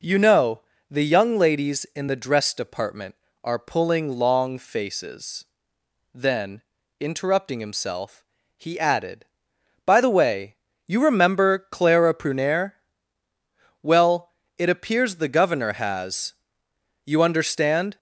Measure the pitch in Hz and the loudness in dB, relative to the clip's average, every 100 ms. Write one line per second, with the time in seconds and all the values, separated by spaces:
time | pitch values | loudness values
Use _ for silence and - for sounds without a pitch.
0 | 165 196 214 190 123 113 _ _ _ 143 | -2 2 6 6 2 -4 _ _ _ -4
1 | 147 170 233 220 165 147 143 139 - 143 | 2 4 4 2 2 2 -4 -6 -10 -10
2 | 139 131 120 147 - - 117 - 107 104 | -6 -6 0 0 0 -6 -10 -6 -6 -8
3 | 98 - _ _ 120 120 - 165 165 165 | -16 -16 _ _ -8 -8 -4 -2 0 -2
4 | 151 120 120 127 131 127 - 113 101 - | -4 -2 0 2 0 -8 -8 -8 -6 -10
5 | 82 65 - - _ _ _ _ _ _ | -12 -14 -16 -16 _ _ _ _ _ _
6 | _ 127 135 120 98 104 _ _ _ _ | _ -6 -4 -2 -6 -12 _ _ _ _
7 | 147 165 185 190 190 123 107 - 98 90 | -8 -6 -2 -2 -2 -10 -8 -8 -8 -8
8 | 101 _ _ _ _ _ 165 175 156 123 | -10 _ _ _ _ _ -12 -4 0 0
9 | 92 101 _ _ _ _ _ _ - 214 | -4 -14 _ _ _ _ _ _ 4 4
10 | 254 190 135 98 98 _ _ _ - 208 | 6 4 2 0 -8 _ _ _ -4 2
11 | 302 220 180 190 190 190 _ - 170 170 | 2 4 2 4 2 0 _ 0 2 4
12 | 165 160 151 131 135 160 196 _ _ _ | 2 0 -4 -2 0 -2 -4 _ _ _
13 | _ _ _ _ _ _ _ _ 147 165 | _ _ _ _ _ _ _ _ 2 4
14 | 170 175 170 _ _ - 175 175 - 226 | 4 2 -6 _ _ -4 -2 -2 -2 -2
15 | 254 175 151 151 185 156 110 95 107 95 | -2 -2 -2 2 2 0 -4 -4 -6 -6
16 | 92 - - _ _ _ _ _ _ _ | -8 -10 -12 _ _ _ _ _ _ _
17 | - 151 170 160 - - 147 160 196 - | -2 2 2 0 -4 -2 0 0 -2 -8